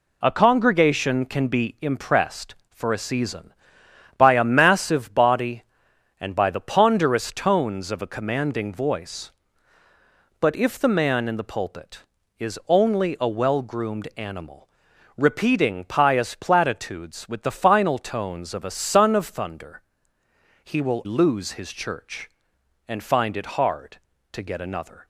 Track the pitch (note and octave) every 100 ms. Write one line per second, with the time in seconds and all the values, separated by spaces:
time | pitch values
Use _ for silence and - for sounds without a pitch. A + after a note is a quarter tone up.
0 | _ _ C3 - A3 B3+ A#3+ E3+ D#3 C#3
1 | C#3 B2+ B2+ C#3+ C3 B2 A2+ _ D3+ C3
2 | - C3+ D#2+ - - - _ _ A#2 G#2+
3 | - B2+ A#2+ F2+ E2 _ _ _ _ -
4 | - _ C3 B2 A#2 B2+ E3 F#3+ - D3+
5 | A#2 - A#2+ B2 A#2+ A#2 _ _ _ _
6 | _ _ G2 F#2+ G2 F#2 - F#3 A3 A3
7 | D3+ A#2 - - F#3+ F#3+ A#2+ G2 F#2 G2+
8 | G2 - G#2+ B2 D3 A#2 G#2 G2+ C#3 G2
9 | F2 - - _ _ _ _ _ _ _
10 | _ _ _ _ D#3 D3+ B3+ - C4 F#3+
11 | D3 B2+ A#2 A2 A2 A2+ F#2 E2+ - -
12 | _ _ _ _ A2+ G2+ - F3+ A3+ G3+
13 | F#3 - B2 G#2+ B2+ C#3+ A#2+ A#2 A2+ G#2+
14 | G2+ - G#2 F#2+ D#2 C#2 _ _ _ _
15 | _ - C#3+ - A3+ B3 C3 F2+ F2+ -
16 | C#3+ C3 A#2 - - F3+ D3+ A2+ - F2+
17 | E2 - - A2+ C3+ - F#3 G#3 F#3+ B2+
18 | - A#2+ G2+ F2 F2 G2+ F#2 - - G3
19 | G#3+ G#3+ E3+ - F#2 D#2+ D2+ - _ _
20 | _ _ _ _ _ _ - D3+ C3+ A#2
21 | G2+ A#2+ E3+ G#2+ F2+ - F#2 - - -
22 | _ - - _ _ _ _ _ - A2
23 | - C3 A2 G2 - - B2+ D2+ - -
24 | _ _ _ - G2 F2 F2+ F#2 D#2 -